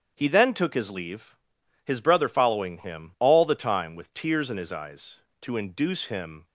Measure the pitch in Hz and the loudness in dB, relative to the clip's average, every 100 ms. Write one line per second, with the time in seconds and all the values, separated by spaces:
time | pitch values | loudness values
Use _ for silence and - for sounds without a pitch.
0 | _ _ 143 180 254 214 170 131 101 95 | _ _ 4 6 4 2 0 0 -4 -6
1 | 85 104 - _ _ _ _ _ - 123 | -8 -10 -14 _ _ _ _ _ -6 0
2 | 131 175 139 - 123 104 92 82 95 80 | 4 4 4 2 2 2 -4 -8 -12 -12
3 | 82 _ 127 160 160 143 123 98 82 82 | -14 _ 6 6 4 0 0 -2 -2 -12
4 | - - 160 156 131 101 85 82 73 73 | -14 -8 -2 -2 -2 -6 -6 -8 -10 -14
5 | - - _ _ - 117 101 87 160 185 | -18 -20 _ _ -6 -6 -6 -4 -4 -2
6 | - 101 82 78 _ | -6 -8 -8 -14 _